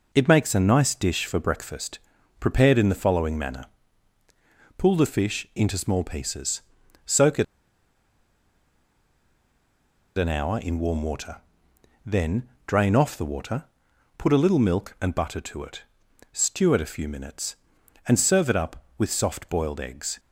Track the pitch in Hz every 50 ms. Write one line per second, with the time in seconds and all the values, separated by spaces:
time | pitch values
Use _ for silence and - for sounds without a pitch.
0 | _ _ _ 139 127 170 160 156 - - - 101 92 98 117 143 139 - - -
1 | - 92 82 - - - - 85 - 85 76 - - - - - - - - -
2 | _ _ _ _ _ _ _ _ - - - 120 131 139 135 120 107 101 92 -
3 | - 101 92 85 80 80 78 78 71 65 64 64 64 _ _ _ _ _ _ _
4 | _ _ _ _ _ _ _ _ _ _ _ _ _ _ _ - - 185 196 165
5 | 147 - - - 98 104 - - - _ _ - 107 101 - 90 - - 95 92
6 | 85 - - 76 67 - - 69 69 - - - _ _ _ _ _ _ _ _
7 | _ - - - 139 151 151 - 110 _ _ _ _ _ _ _ _ _ _ _
8 | _ _ _ _ _ _ _ _ _ _ _ _ _ _ _ _ _ _ _ _
9 | _ _ _ _ _ _ _ _ _ _ _ _ _ _ _ _ _ _ _ _
10 | _ _ _ 95 90 82 78 73 71 80 107 113 - 87 85 82 82 85 82 78
11 | 78 78 76 73 - - 76 - _ _ _ _ _ _ _ _ _ _ _ _
12 | _ 107 101 98 82 80 90 120 - - _ _ _ - 104 101 104 98 98 127
13 | 147 - - - 87 71 71 69 - - 110 139 - _ _ _ _ _ _ _
14 | _ _ _ - - - 143 135 147 190 196 147 113 95 85 101 - - - _
15 | - 92 85 - 82 - - 80 - - - 71 71 - - - - _ _ _
16 | _ _ _ _ - _ _ - - - _ - 190 175 143 92 76 - - -
17 | 78 73 73 67 67 71 - - - - - _ _ _ _ _ _ _ _ _
18 | _ - 123 - - - 185 190 170 127 104 92 80 - - - _ _ _ -
19 | 110 - - - - 95 - - - _ 85 82 80 76 73 71 67 64 65 71
20 | - - - - _ _